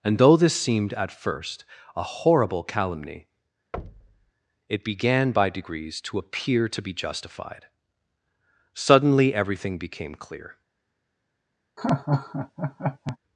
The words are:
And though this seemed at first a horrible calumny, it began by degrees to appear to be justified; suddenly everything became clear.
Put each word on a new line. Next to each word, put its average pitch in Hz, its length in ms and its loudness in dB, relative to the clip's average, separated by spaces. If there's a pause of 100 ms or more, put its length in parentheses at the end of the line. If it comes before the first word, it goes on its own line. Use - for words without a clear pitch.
And 107 140 2
though 139 200 10
this 165 180 4
seemed 107 380 0
at 101 180 -4
first - 520 -8 (320)
a 87 80 -4
horrible 104 600 0
calumny, 82 640 -6 (1400)
it 101 160 -4
began 123 480 0
by 101 160 2
degrees 82 540 -10
to - 160 -6
appear 117 500 -2
to - 120 -8
be 95 120 -10
justified; - 720 -12 (1080)
suddenly 135 600 6
everything 98 420 -4
became 80 380 -10
clear. 76 400 -18 (2750)